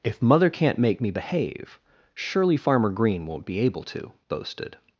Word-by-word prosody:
"If 115 -2 -4
Mother 150 +9 +6
can't 160 -4 0
make 120 -1 +1
me 110 -4 -1
behave, - - -5 0.4
surely 185 -5 +1
Farmer 130 -7 +2
Green 95 -4 0
won't 80 -1 -10
be 95 +1 -5
able 125 +2 0
to," - - -11 0.2
boasted. - - -8
115 Hz, 170 wpm, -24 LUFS, 100-145 Hz, 0.4 s, Mother